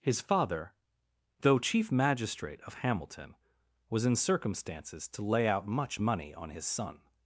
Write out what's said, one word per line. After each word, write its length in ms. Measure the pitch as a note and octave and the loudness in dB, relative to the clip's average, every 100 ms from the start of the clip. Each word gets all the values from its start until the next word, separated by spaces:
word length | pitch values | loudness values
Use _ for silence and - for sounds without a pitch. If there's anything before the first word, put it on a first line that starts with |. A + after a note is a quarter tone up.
His 180 | - A#2+ | 2 0
father, 540 | - G3 A2+ D#2+ D#2+ _ _ _ _ _ _ _ | 2 2 2 -2 -6 _ _ _ _ _ _ _
though 180 | C#3 C3+ | 6 6
chief 320 | - A3+ G#3+ | 4 0 2
magistrate 680 | B2+ C#3 C3 A2 - D2 D2 | 2 2 2 -2 -6 -10 -10
of 140 | - | -14
Hamilton, 600 | - B2+ G2+ D2 - C2+ - _ _ _ _ _ | -4 -2 -2 -4 -14 -16 -18 _ _ _ _ _
was 140 | A2+ | 0
in 120 | B2 | 2
circumstances 920 | A#2 - F#3 A2 F#2 - D#2+ - D#2+ - | 2 2 2 0 -4 -8 -10 -12 -12 -12
to 120 | - | -6
lay 260 | G#2 A2+ A2+ | 0 2 4
out 200 | G2 G2+ | 2 0
much 320 | B2 C3+ - | -4 -4 -2
money 340 | G#2+ G2+ D2 | 0 0 -6
on 160 | - D#2+ | -12 -10
his 160 | E2 | -8
son. 360 | - - - - _ _ | -6 -4 -6 -10 _ _